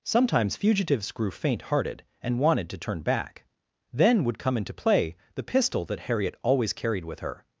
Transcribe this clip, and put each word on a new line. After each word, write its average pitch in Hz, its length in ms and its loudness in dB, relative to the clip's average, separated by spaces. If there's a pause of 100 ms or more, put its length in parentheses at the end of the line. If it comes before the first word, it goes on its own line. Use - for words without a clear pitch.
Sometimes 147 520 2
fugitives 190 560 0
grew 104 200 -2
faint 127 320 -2
hearted 92 400 -2 (180)
and 120 180 -2
wanted 131 300 2
to 95 80 -8
turn 90 240 -6
back. 117 440 -4 (480)
Then 185 300 4
would 117 160 0
come 131 180 0
into 101 160 -4
play 120 420 0 (200)
the 127 80 -6
pistol 120 420 0
that 92 160 -6
Harriet 107 400 -2
always 123 320 2
carried 104 320 -4
with 80 140 -8
her. 71 260 -8 (140)